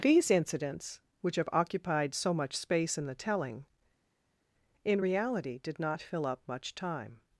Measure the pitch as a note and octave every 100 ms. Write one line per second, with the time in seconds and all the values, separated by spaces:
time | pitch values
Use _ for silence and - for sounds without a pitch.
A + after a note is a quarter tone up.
0 | C4+ D#4+ - F#3 D3+ D3 C#3+ E3 - -
1 | _ _ F3+ E3+ D#3 D#3+ E3+ F#3 F3+ D3+
2 | C#3+ - F#3+ E3+ C#3 - - E3+ E3 -
3 | C#3+ C3 A3 G#3 C3+ A2+ C#3+ _ _ _
4 | _ _ _ _ _ _ _ _ - G3+
5 | F#3 F#3+ A#3 A3+ D3 B2+ - D3+ D#3+ D#3
6 | - E3+ C#3 B2+ - B2+ - - F3+ D#3
7 | G#2+ A2+ _